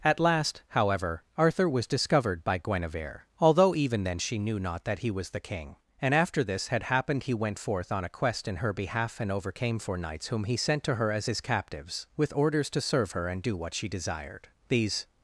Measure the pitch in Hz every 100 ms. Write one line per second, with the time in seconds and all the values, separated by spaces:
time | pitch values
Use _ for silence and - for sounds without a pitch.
0 | 156 151 165 165 147 - _ 131 104 98
1 | 90 82 _ - 160 156 185 127 - 131
2 | - 151 117 85 107 92 - 95 85 80
3 | 78 - _ _ 160 156 190 156 139 113
4 | 92 87 - 110 104 107 92 85 - 101
5 | 120 95 90 104 - 92 71 - _ _
6 | 135 147 175 - 101 95 - 117 - 131
7 | - 135 120 113 110 101 - 98 87 101
8 | 87 - 131 - - 90 113 98 92 117
9 | 113 - 107 98 95 - 120 113 - 90
10 | 82 78 - 113 101 120 - 151 - 117
11 | 110 107 113 107 - 110 - 78 82 -
12 | - - 151 - 151 151 139 151 - 143
13 | 107 92 87 92 117 92 82 - 107 98
14 | 98 80 73 104 - _ _ 123 107 -
15 | - _